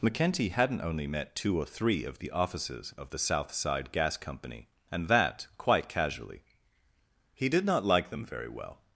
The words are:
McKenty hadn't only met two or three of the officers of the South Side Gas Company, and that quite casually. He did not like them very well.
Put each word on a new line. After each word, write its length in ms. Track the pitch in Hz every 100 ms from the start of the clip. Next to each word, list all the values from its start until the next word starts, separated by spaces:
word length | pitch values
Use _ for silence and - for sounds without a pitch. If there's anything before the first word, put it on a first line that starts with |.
McKenty 500 | 113 113 170 175 104
hadn't 300 | 123 131 120
only 240 | 82 80
met 300 | 71 73 69
two 240 | - 101 87
or 60 |
three 380 | 69 - 113 87
of 160 | 58 67
the 120 | -
officers 640 | 85 90 78 - 60 - -
of 140 | 69
the 80 | 71
South 340 | - 78 73
Side 380 | - - 69 65
Gas 260 | 85 78 -
Company, 500 | - 67 64 57 - _ _
and 160 | 85 85
that 400 | 117 76 - - -
quite 300 | - 101 -
casually. 540 | 92 78 60 52 50 _ _ _ _ _ _ _ _ _
He 160 | _ 131
did 160 | 165
not 200 | 202 170
like 240 | 98 90 87
them 160 | 73
very 240 | - 62 58
well. 320 | 57 50 - _